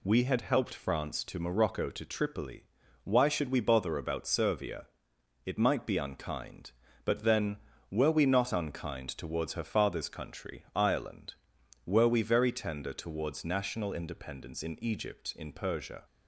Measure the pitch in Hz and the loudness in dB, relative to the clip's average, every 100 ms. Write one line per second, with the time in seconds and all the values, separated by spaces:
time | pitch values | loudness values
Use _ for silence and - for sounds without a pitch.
0 | - 123 123 127 - 131 127 - - 82 | 4 4 4 0 2 2 2 -6 -2 0
1 | 76 - - 90 85 95 107 - 73 - | -2 -6 -6 -4 -2 2 2 2 -4 -4
2 | 80 - 151 - 69 55 _ _ _ _ | -10 -4 -4 -2 -8 -10 _ _ _ _
3 | - 110 143 - 131 127 110 113 90 73 | 2 4 4 2 0 2 4 4 4 -2
4 | 71 69 - - 107 78 64 52 - _ | -2 -4 -2 0 0 0 -6 -8 -12 _
5 | _ _ _ _ - 90 117 143 - 92 | _ _ _ _ -6 2 2 2 0 0
6 | 69 69 - 71 53 50 - _ _ _ | -2 -8 -6 -6 -8 -14 -20 _ _ _
7 | - 104 110 110 104 104 - _ _ 101 | -2 0 2 4 2 -4 -14 _ _ 2
8 | 147 156 139 131 120 92 78 - 76 67 | 4 6 6 4 4 0 -2 -6 -8 -6
9 | 65 - 82 82 80 - 80 107 104 85 | -8 -8 -4 -2 -2 -4 0 2 4 2
10 | 73 - 62 - - - - - 104 80 | -4 -8 -10 -10 -12 -14 -6 0 2 2
11 | 50 50 50 - _ _ _ _ - 104 | -2 -12 -18 -18 _ _ _ _ 2 4
12 | 117 117 107 117 127 120 95 73 71 69 | 6 4 4 4 4 0 -6 -6 -6 -8
13 | 87 78 76 71 82 95 98 117 104 82 | -6 -2 -2 -2 -2 -2 -2 -4 -4 -4
14 | 80 82 - 69 64 64 82 80 117 107 | -6 -8 -10 -10 -10 -8 -6 -4 -2 -2
15 | - - - - 78 - 98 80 - 55 | -6 -8 -12 -8 -10 -4 -2 -2 -6 -12
16 | - _ | -14 _